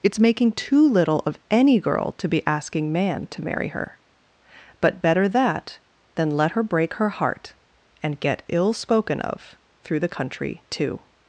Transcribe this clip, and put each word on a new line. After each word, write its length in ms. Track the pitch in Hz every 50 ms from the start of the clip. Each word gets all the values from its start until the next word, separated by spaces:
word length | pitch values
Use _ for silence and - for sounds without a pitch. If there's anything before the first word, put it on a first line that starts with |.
| -
It's 160 | 196 - 208
making 340 | 220 233 226 - 247 233 214
too 340 | - - - 277 285 311
little 320 | 302 233 185 165 156 156 147
of 200 | - 156 - - _ _
any 300 | 208 233 262 285 262 208
girl 340 | - 147 147 - - - -
to 140 | - -
be 200 | 160 165 156 -
asking 460 | 151 151 151 - - - 160 156 151
man 340 | 156 175 196 190 147 - -
to 160 | - - - -
marry 240 | - - - -
her, 320 | - - - - - - _ _ _ _ _ _ _ _ _ _ _ - - - - _ _
but 220 | - 165 - -
better 260 | - 165 165 180 196
that 520 | 202 190 247 262 208 156 - - - - - _ _ _ _ _ _ _
than 200 | - 160 151 147
let 160 | 147 151 165
her 120 | - 220 226
break 300 | 214 180 160 165 160 -
her 160 | - 214 208
heart, 440 | - - 160 127 - - - - - _ _ _ _ _ _ _ _ _
and 180 | - 156 147 -
get 240 | - 143 131 - _
ill 260 | - - 170 180 208 226
spoken 460 | - - - 233 220 214 - 151 -
of 340 | - - - - - - - _ _ _ _ _ _
through 160 | - 165 151
the 80 | 165
country 560 | 175 - - 135 131 - - 139 143 - - _ _
too." 320 | - - 151 127 - - _ _ _ _ _